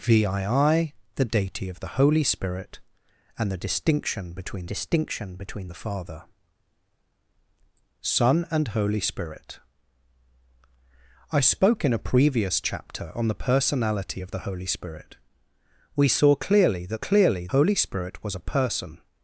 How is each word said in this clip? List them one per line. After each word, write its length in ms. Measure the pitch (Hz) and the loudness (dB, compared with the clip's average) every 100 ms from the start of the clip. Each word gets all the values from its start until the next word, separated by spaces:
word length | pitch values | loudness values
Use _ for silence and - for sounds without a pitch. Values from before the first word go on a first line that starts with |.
V 220 | - 113 | 6 4
I 260 | 101 98 98 | 4 0 0
I 420 | 127 147 160 165 - _ | 2 4 2 0 -8 _
THE 120 | - | -4
DEITY 440 | 123 110 98 - 92 | 0 0 0 -4 -8
OF 100 | 87 | -6
THE 140 | 87 | -6
HOLY 300 | - 143 156 | 2 4 4
SPIRIT 560 | 147 - 92 90 - - - _ _ _ _ - | 0 -2 -4 -4 -8 -18 -20 _ _ _ _ -4
AND 140 | 104 | -2
THE 60 | 92 | -2
DISTINCTION 760 | - - - 147 - - 90 | -4 -2 0 0 -2 -6 -8
BETWEEN 320 | 87 - 95 | -10 -8 -8
DISTINCTION 720 | 87 - - 156 156 - 98 92 | -8 -8 -2 -2 -2 -6 -10 -10
BETWEEN 300 | 98 104 92 | -10 -10 -10
THE 80 | |
FATHER, 520 | - 107 101 87 78 - _ _ _ _ _ _ _ _ _ _ _ _ _ _ _ _ _ | -10 -6 -6 -8 -12 -16 _ _ _ _ _ _ _ _ _ _ _ _ _ _ _ _ _
SON 440 | - - 120 156 165 | -6 2 2 2 0
AND 160 | 156 139 | -2 0
HOLY 320 | 107 104 104 | 0 0 0
SPIRIT 580 | - - 82 76 - - _ _ _ _ _ _ _ _ _ _ _ _ _ _ _ _ _ | -4 -6 -8 -8 -16 -20 _ _ _ _ _ _ _ _ _ _ _ _ _ _ _ _ _
I 80 | 147 | 2
spoke 440 | - - 196 233 | 2 4 2 4
in 80 | 139 | 2
a 60 | 117 | 0
previous 600 | - 127 143 131 98 - | 4 4 4 2 0 -2
chapter 520 | - 90 - - 98 - | -4 -6 -10 -12 -8 -2
on 100 | 113 | -2
the 160 | 104 | -2
personality 800 | - 135 - 135 113 104 95 - | 0 2 2 0 0 -2 -4 -8
of 120 | 92 | -6
the 80 | 95 | -6
Holy 260 | 104 92 92 | -6 -6 -6
Spirit. 500 | - 87 78 - - _ _ _ _ _ _ _ - | -6 -8 -12 -16 -20 _ _ _ _ _ _ _ 0
We 140 | 139 | 2
saw 260 | - 147 143 | 6 4 4
clearly 500 | - 208 156 90 90 | 4 4 4 2 -4
that 140 | 110 | -6
clearly 500 | - 208 175 92 87 | 2 4 4 2 0
Holy 240 | 135 170 | 2 2
Spirit 480 | 208 - 98 90 - | 0 -2 -4 -6 -6
was 140 | 107 92 | -8 -6
a 100 | - | -4
person. 540 | 139 127 - 82 76 _ _ | -2 -2 -4 -10 -16 _ _